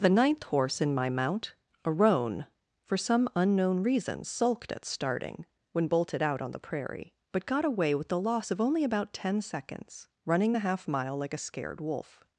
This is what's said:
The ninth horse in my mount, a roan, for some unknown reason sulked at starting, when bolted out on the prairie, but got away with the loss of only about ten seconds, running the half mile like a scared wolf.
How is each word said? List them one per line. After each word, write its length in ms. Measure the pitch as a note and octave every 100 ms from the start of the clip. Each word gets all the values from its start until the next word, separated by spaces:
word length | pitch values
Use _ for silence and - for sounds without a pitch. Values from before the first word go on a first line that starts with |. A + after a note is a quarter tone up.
The 80 | G3
ninth 360 | G3 C4+ D4+
horse 360 | - C#3+ C3 -
in 140 | D3
my 160 | C#3 B2+
mount, 420 | B2+ C3 G3+ - _ _ _
a 60 | E3
roan, 560 | D#3+ A3 D#3 A#2+ F#2 - _ _ _
for 140 | _ F#3+
some 320 | - A#3+ B3
unknown 480 | F3 F#3 G3 F#3 F#3
reason 400 | G#3 C4 - D#2+
sulked 480 | - - A#3 A#3 -
at 120 | -
starting, 640 | - - C#3 B2 - - - _ _
when 140 | E3+ D#3+
bolted 360 | E3 E3+ C#3
out 180 | D3+ C#3
on 80 | B2+
the 160 | -
prairie, 480 | - D3+ B2+ - - _ _
but 140 | F#3
got 200 | - C4+
away 280 | D#4 G#3+ D#3
with 140 | C#3+ D#3
the 120 | F3+
loss 300 | G#3 A#3 -
of 100 | F#3
only 240 | A#3+ D#4+
about 300 | C#4 G#3+ G#3
ten 300 | - F#3 G#3
seconds, 640 | - D#3 - - - - - _
running 300 | - E3+ G#3+
the 60 | A#3
half 280 | G3 F#3 -
mile 300 | C#3+ C3 C#3
like 160 | C#3+
a 100 | -
scared 380 | - - D2+ D3+
wolf. 420 | D3+ C#3+ - - _